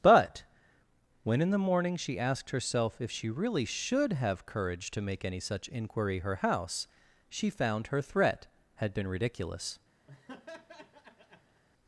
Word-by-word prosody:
But, - - +9 0.8
when 115 +7 +3
in 175 +3 +4
the 205 - +4
morning 180 -2 +3
she 145 - -3
asked 130 +1 -1
herself 120 -4 0
if 120 -4 -4
she 110 - -3
really 165 - 0
should 275 - +1
have 115 - -1
courage 90 -3 -3
to 110 - -4
make 95 -2 -4
any 90 -1 -3
such 100 0 -4
inquiry 110 -5 -2
her 95 +1 -3
house, - - 0 0.4
she 215 - -1
found 110 - -1
her 140 0 +1
threat 195 +6 +2 0.3
had 105 -3 -2
been 100 -2 -2
ridiculous. 100 -1 -3
115 Hz, 140 wpm, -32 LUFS, 100-155 Hz, 0.8 s, But